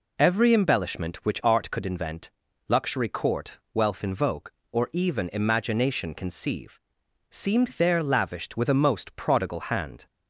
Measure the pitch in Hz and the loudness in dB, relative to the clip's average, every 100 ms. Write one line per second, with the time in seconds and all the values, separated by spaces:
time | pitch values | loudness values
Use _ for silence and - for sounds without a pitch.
0 | _ - 160 190 233 226 170 117 90 - | _ 2 2 6 6 6 4 2 0 -4
1 | 82 - 107 - 117 113 - - 95 87 | -6 -2 -2 2 2 2 0 -6 -4 -4
2 | 82 80 - _ _ _ - 120 - 131 | -4 -6 -12 _ _ _ -2 -2 0 -4
3 | 113 - 131 85 - - _ 110 107 95 | -4 -2 -2 -2 -6 -16 _ 0 0 0
4 | 98 95 143 78 - _ _ 117 120 175 | -6 0 -2 -2 -10 _ _ -2 -2 0
5 | 180 123 90 104 107 113 113 110 131 - | 0 0 -2 0 0 0 0 0 0 -2
6 | 85 73 92 - 151 87 55 - _ _ | -6 -6 -6 -4 -4 -6 -10 -20 _ _
7 | _ _ _ - 196 226 247 - 170 170 | _ _ _ -6 0 0 0 2 2 2
8 | 147 127 95 87 - - 117 135 147 104 | 2 0 0 -6 -8 -2 2 4 4 0
9 | - - - 127 92 85 - 110 73 57 | -6 -8 0 0 0 -6 -4 -4 -4 -12
10 | - _ | -20 _